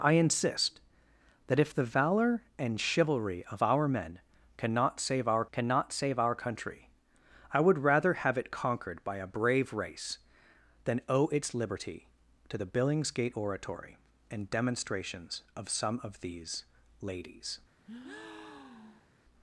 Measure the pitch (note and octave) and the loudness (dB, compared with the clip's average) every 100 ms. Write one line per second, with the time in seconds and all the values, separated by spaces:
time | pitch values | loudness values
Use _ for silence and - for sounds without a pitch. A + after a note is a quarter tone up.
0 | D3 E3 D#3+ - F3+ - - - _ _ | 6 6 4 2 0 0 -2 -4 _ _
1 | _ _ _ _ - C3+ D3+ - A#2+ C3+ | _ _ _ _ 0 2 4 2 0 2
2 | D3 G#3 A#3 A#3 - - B2+ G#2+ - - | 4 4 2 0 -6 -4 -2 0 0 2
3 | D#3 C3+ G#2 F2+ - G#2 A2 C#3 D3+ B2 | 4 2 0 -4 -8 0 4 4 4 0
4 | E2 F2 _ - - - A#2 A2+ C3 - | -2 -12 _ -20 -20 -4 0 2 2 0
5 | - C3 A#2 A2 A2+ - A#2+ C3 - - | -2 0 2 2 0 -2 2 2 0 -4
6 | C#3 B2 A#2 A#2 B2+ A2 F#2+ - - _ | -2 2 0 0 -4 -6 -10 -12 -20 _
7 | _ _ _ - - C#3 E3+ D#3+ C#3+ D3 | _ _ _ -20 -2 4 4 6 6 6
8 | F3+ E3 C3+ B2 - - C3 A#2+ - E2+ | 4 2 0 0 -4 -4 -2 -2 -6 -8
9 | - G2 F#2+ G#2+ A#2 C3 B2 G#2+ E2+ - | -8 -6 -6 0 4 4 2 -4 -6 -8
10 | - - _ _ - _ _ _ - A#2 | -12 -12 _ _ -20 _ _ _ -4 -4
11 | - C3 D3+ D3 - B2 G#2+ F#2+ - E2 | 0 2 2 0 -2 -4 -4 -4 -8 -12
12 | _ _ _ _ _ G#2 F#2 B2 C3+ D3+ | _ _ _ _ _ -8 -2 0 2 0
13 | D3 - A#2+ A2+ G#2 F#2+ - F2 - - | -2 -2 -2 -2 -4 -4 -8 -10 -12 -20
14 | _ _ _ A2 G2 A2+ B2 A#2+ - G2 | _ _ _ -10 -4 -2 -2 -2 -4 -6
15 | F2 F#2 E2 - _ - G2+ - A2 A#2+ | -6 -12 -12 -14 _ -14 -8 -4 -2 -4
16 | A2 - F#2 E2+ E2 - - _ _ _ | -8 -10 -10 -10 -10 -12 -12 _ _ _
17 | G2+ F#2 - - - - _ _ - A#3 | -10 -8 -12 -14 -12 -12 _ _ -20 -18
18 | C4 G#4 A4 - - D4 C4 A#3 A3 G#3+ | -16 -16 -16 -18 -18 -18 -20 -20 -20 -20
19 | _ _ _ _ | _ _ _ _